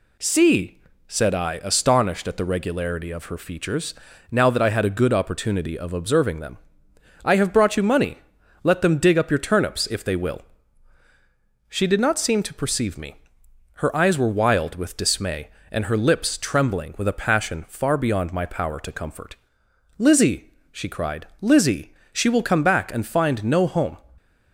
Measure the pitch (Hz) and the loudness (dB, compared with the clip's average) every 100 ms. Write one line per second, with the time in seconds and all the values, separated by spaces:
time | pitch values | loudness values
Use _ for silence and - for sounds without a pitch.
0 | _ _ - 302 339 123 87 _ _ _ | _ _ 0 4 6 4 0 _ _ _
1 | _ - 107 92 85 82 95 - - 127 | _ 0 2 2 -2 -4 -4 0 4 4
2 | 104 82 98 87 90 90 87 87 87 85 | 2 -4 -8 -6 -2 -2 -4 -4 -4 -6
3 | 85 82 - 85 - 85 - 135 - - | -8 -12 -12 -12 -10 -10 -6 -6 -6 -14
4 | - - _ 120 127 120 113 113 104 101 | -20 -20 _ 2 4 4 2 2 0 2
5 | 123 107 - 90 113 98 82 80 87 87 | 2 2 0 -4 -2 -2 -4 -8 -6 -6
6 | 90 156 123 78 71 62 _ _ _ _ | 0 0 0 -4 -12 -16 _ _ _ _
7 | _ _ - 196 196 220 214 208 202 277 | _ _ 0 2 4 4 4 2 2 2
8 | 98 - _ _ _ _ 156 180 180 156 | 0 -6 _ _ _ _ 0 2 2 4
9 | 180 165 156 143 - 214 98 - - 113 | 4 4 2 -2 2 2 2 -4 -4 -4
10 | - 92 87 - - _ _ _ _ _ | -2 -2 -2 -6 -16 _ _ _ _ _
11 | _ _ _ _ _ _ _ - 190 202 | _ _ _ _ _ _ _ -4 0 2
12 | 254 320 - 220 - - 139 - 110 82 | 2 0 0 0 -2 -6 -4 -2 -4 -6
13 | 73 - _ _ _ - _ - 151 151 | -14 -16 _ _ _ -20 _ -4 -2 2
14 | 185 160 117 101 113 104 80 87 87 - | 2 2 0 2 2 2 0 -6 -10 -2
15 | - - 95 78 76 - _ 113 101 110 | 0 0 -4 -6 -10 -20 _ -6 -2 0
16 | 123 - - - - 143 135 95 76 - | 2 2 -2 -8 -2 0 0 -2 -8 -4
17 | 101 - - 110 - 82 - - 135 147 | -4 -2 0 0 0 -10 -10 -6 -2 0
18 | 123 98 90 87 87 - 82 76 - - | 0 0 -2 -4 -6 -4 -6 -6 -10 -10
19 | 78 - - - _ _ _ _ _ - | -10 -12 -18 -20 _ _ _ _ _ 0
20 | 254 302 175 92 - _ _ - 92 - | 4 6 4 0 -10 _ _ -12 -10 -6
21 | 80 76 - - 208 294 160 82 - _ | -6 -6 -12 -8 4 4 4 -2 -8 _
22 | _ - 233 233 - 170 151 170 - 117 | _ -2 0 0 2 2 2 2 -2 -6
23 | 107 170 160 120 107 160 180 170 104 - | -2 0 0 0 0 2 2 0 -4 -6
24 | _ - _ _ _ | _ -20 _ _ _